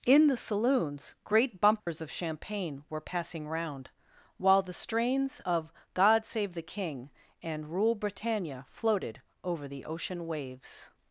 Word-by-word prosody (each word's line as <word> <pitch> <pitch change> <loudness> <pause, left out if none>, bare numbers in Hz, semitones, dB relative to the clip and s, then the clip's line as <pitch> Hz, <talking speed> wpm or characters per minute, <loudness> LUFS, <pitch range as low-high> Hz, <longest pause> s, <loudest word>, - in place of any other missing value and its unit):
In 290 +4 +10
the 275 -4 +5
saloons 205 - +1
great 220 -2 +3
bumpers 205 -6 +4
of 160 - -6
champagne 160 0 -4
were 155 0 -5
passing 170 -3 -4
round, 155 -4 -4 0.5
while 190 +1 +6
the 180 -1 -8
strains 255 +7 0
of 165 -2 -1 0.2
"God 215 +4 +7
save 210 -4 -2
the 165 -1 -5
King" 160 -8 -5 0.3
and 155 -1 -5
"Rule 220 +5 +3
Britannia" 205 - -3
floated 210 - -1 0.2
over 170 -5 -3
the 140 -1 -9
ocean 170 +2 -4
waves. 135 -5 -6
175 Hz, 140 wpm, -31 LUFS, 155-215 Hz, 0.5 s, In